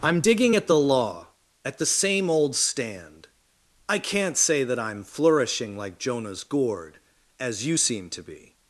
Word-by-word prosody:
"I'm 165 Hz, +3 st, +2 dB
digging 230 Hz, +3 st, +4 dB
at 205 Hz, -, +1 dB
the 165 Hz, -3 st, +5 dB
law, 135 Hz, -6 st, 0 dB, 0.4 s
at 135 Hz, +1 st, -8 dB
the 160 Hz, -, -1 dB
same 195 Hz, +2 st, +2 dB
old 150 Hz, -3 st, +1 dB
stand. 90 Hz, -, -2 dB, 0.6 s
I 205 Hz, +1 st, +1 dB
can't 195 Hz, -6 st, -2 dB
say 155 Hz, -4 st, +5 dB
that 125 Hz, -1 st, -3 dB
I'm 110 Hz, -3 st, -6 dB
flourishing 145 Hz, -6 st, 0 dB
like 100 Hz, -4 st, -11 dB
Jonah's 115 Hz, -7 st, -6 dB
gourd, 120 Hz, -, -4 dB, 0.4 s
as 120 Hz, -1 st, -5 dB
you 165 Hz, +1 st, 0 dB
seem 115 Hz, -, +1 dB
to -, -, -9 dB
be." -, -, -21 dB
135 Hz, 165 wpm, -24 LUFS, 105-165 Hz, 0.6 s, the